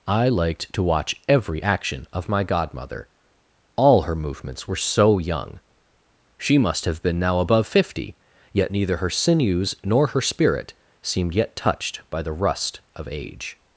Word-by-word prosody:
I 110 +6 +3
liked 85 -9 -1
to - - -1
watch 80 -4 0
every 105 - +2
action - - -2
of 90 +2 -7
my 100 -1 +1
godmother; 85 -4 -5 0.7
all - - +7
her 85 - -4
movements 70 -4 -8
were - - -5
so 105 -1 +4
young: 85 -1 -6 0.8
she 145 - +3
must 95 - +2
have 85 -1 -3
been 85 -1 0
now 90 0 +1
above 110 +5 +3
fifty, 195 -2 0 0.4
yet - - +1
neither 100 -2 -1
her 90 0 -2
sinews 100 - +2
nor 120 +9 +3
her 135 - -1
spirit - - +1 0.3
seemed 90 -2 -2
yet 110 - 0
touched - - -3
by 80 +1 -3
the 80 - -6
rust 75 - -2
of - - -11
age. - - -9
90 Hz, 160 wpm, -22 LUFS, 85-110 Hz, 0.8 s, all